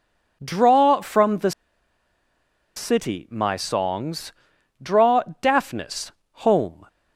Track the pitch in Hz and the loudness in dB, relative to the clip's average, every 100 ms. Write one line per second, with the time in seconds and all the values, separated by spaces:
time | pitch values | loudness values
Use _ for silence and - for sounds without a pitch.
0 | _ _ _ _ 139 175 240 262 277 269 | _ _ _ _ -10 2 4 6 4 2
1 | - 214 214 208 196 - _ _ _ _ | 0 2 2 2 -2 -4 _ _ _ _
2 | _ _ _ _ _ _ _ - - 233 | _ _ _ _ _ _ _ -16 -2 -2
3 | - 92 - 113 104 95 - 107 92 92 | -2 -8 -10 -4 -2 -2 -4 -2 -2 -4
4 | 143 165 - _ _ _ _ _ 135 202 | -6 -10 -14 _ _ _ _ _ 0 2
5 | 233 247 - - 262 269 - 113 80 - | 4 2 -2 -4 0 0 -2 -10 -8 -12
6 | - _ _ _ 226 190 98 80 - _ | -12 _ _ _ 2 2 0 -10 -20 _
7 | _ | _